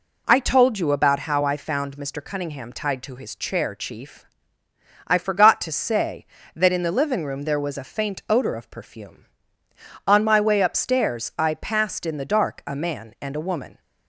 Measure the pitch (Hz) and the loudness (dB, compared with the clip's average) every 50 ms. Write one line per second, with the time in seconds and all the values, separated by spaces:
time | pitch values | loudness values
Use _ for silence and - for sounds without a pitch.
0 | _ _ _ _ _ - 226 269 240 - - 262 247 262 220 190 180 143 143 143 | _ _ _ _ _ 2 2 4 4 4 6 6 6 6 4 0 0 0 2 4
1 | 147 143 139 139 - 160 147 143 143 143 147 147 - - 147 143 143 139 135 143 | 4 4 4 2 0 0 0 2 2 0 -2 -4 -4 -4 -4 -2 -4 -6 -8 -10
2 | 143 - - 151 _ - - 190 180 165 147 143 117 120 - - - 147 139 127 | -10 -8 -8 -10 _ -8 -8 -6 -6 -6 -8 -10 -12 -12 -12 -6 -4 -4 -4 -4
3 | - 135 127 127 127 110 - _ - - 196 175 151 113 101 _ - - 120 110 | -6 -14 -14 -14 -12 -14 -10 _ -8 -4 -2 -2 -2 -2 -4 _ -10 -10 -10 -12
4 | 131 - - - _ _ _ _ _ _ _ _ _ _ _ _ _ _ - - | -12 -14 -18 -20 _ _ _ _ _ _ _ _ _ _ _ _ _ _ -20 -20
5 | - - 175 180 - - 180 185 208 220 - - - 165 151 - - - 220 202 | -2 0 0 0 0 -2 4 8 8 8 8 6 -6 -8 -8 -8 -4 -2 0 0
6 | 147 110 92 82 - _ _ - - - _ 151 175 185 185 180 175 170 180 233 | 0 -2 -6 -10 -14 _ _ -20 -20 -20 _ 2 2 2 4 2 0 0 0 0
7 | 311 294 269 190 156 139 135 139 143 156 151 147 143 143 139 147 135 - - - | 0 0 0 -2 -2 -4 -4 -4 -2 -2 -2 0 -2 -4 -6 -6 -12 -8 -6 -4
8 | 214 208 196 - _ - 214 247 247 185 127 113 - _ - 117 104 - - 113 | -4 -4 -6 -10 _ 2 2 2 2 0 -4 -4 -8 _ -14 -14 -14 -14 -14 -14
9 | 104 90 85 - 107 _ _ _ _ _ _ _ _ _ _ _ - - - - | -14 -14 -16 -20 -20 _ _ _ _ _ _ _ _ _ _ _ -20 -20 -20 -8
10 | _ - 202 208 214 220 214 214 208 214 214 202 190 175 - - - - 254 262 | _ 4 4 4 6 4 4 4 4 4 4 4 2 2 0 -4 -2 0 0 0
11 | 233 143 120 117 - - _ - - 156 156 - - - 220 214 214 202 - - | 2 0 -2 -4 -8 -8 _ 0 0 0 0 -2 -6 -4 -2 -2 -2 -2 -4 -6
12 | - 165 151 147 139 139 202 220 180 113 - - _ - 143 139 160 175 147 104 | -6 -4 -4 -4 -2 0 2 2 2 0 -2 -8 _ -8 -6 -4 -4 -4 -4 -6
13 | 110 110 107 _ 139 139 139 151 165 185 180 147 107 101 107 _ _ _ _ _ | -10 -14 -12 _ -8 -6 -6 -4 -2 -2 -4 -4 -6 -10 -16 _ _ _ _ _
14 | _ | _